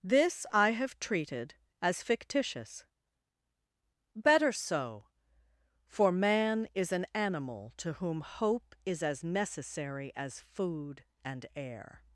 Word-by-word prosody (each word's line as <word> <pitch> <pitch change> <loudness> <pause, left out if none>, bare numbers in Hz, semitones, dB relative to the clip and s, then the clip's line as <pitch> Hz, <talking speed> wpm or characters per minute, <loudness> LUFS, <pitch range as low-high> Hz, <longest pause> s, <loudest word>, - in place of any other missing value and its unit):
This 280 - +4
I 210 0 +7
have 255 +3 -3
treated 150 - -3 0.3
as 175 0 +1
fictitious. 275 - -2 1.3
Better 300 +5 +7
so 130 - -3 0.8
for 200 -3 +4
man 220 +4 +3
is 190 -2 -1
an 180 -1 0
animal 140 - -3
to 165 -2 -4
whom 165 -1 -4
hope 220 +8 -1
is 180 -3 -3
as 145 -2 -1
necessary 150 -6 -4
as 140 -3 -7
food 150 -8 -6 0.2
and 130 -2 -8
air. 125 - -11
180 Hz, 115 wpm, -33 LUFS, 140-215 Hz, 1.3 s, I